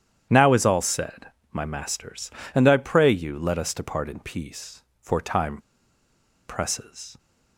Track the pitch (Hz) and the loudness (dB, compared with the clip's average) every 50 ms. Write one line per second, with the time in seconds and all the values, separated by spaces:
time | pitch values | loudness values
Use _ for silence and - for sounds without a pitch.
0 | _ _ _ _ _ _ 117 127 139 139 131 110 - 110 95 87 - - - - | _ _ _ _ _ _ 6 6 6 6 4 4 4 2 2 2 -2 -4 -6 -6
1 | 78 - - - - - _ _ _ _ - 76 76 76 76 71 - - - - | -8 -10 -12 -20 -20 -20 _ _ _ _ -10 -8 -8 -6 -8 -10 -8 -10 -12 -12
2 | - - - - - - - - - - - 135 127 139 139 131 131 - - 165 | -12 -18 -16 -16 -16 -16 -16 -18 -18 -4 0 4 6 6 6 4 0 2 4 4
3 | 156 143 113 87 82 76 71 71 80 87 87 82 80 - - - - - - - | 6 6 4 2 -2 -8 -6 -4 -2 -2 -2 -2 -4 -6 -8 -8 -10 -6 -6 -6
4 | 73 76 71 - _ - - - 78 67 - - - - - - _ _ _ _ | -6 -6 -10 -12 _ -10 -10 -8 -10 -10 -12 -16 -18 -18 -20 -20 _ _ _ _
5 | _ - 90 80 - - - 95 80 73 73 - _ _ _ _ _ _ _ _ | _ -2 -2 -2 -2 -2 -2 0 0 0 -6 -10 _ _ _ _ _ _ _ _
6 | _ _ _ _ _ _ _ _ _ - - - 85 - - - - - _ - | _ _ _ _ _ _ _ _ _ -10 -6 -6 -4 -4 -6 -10 -10 -20 _ -20
7 | - - - _ _ _ _ _ _ _ _ | -20 -20 -20 _ _ _ _ _ _ _ _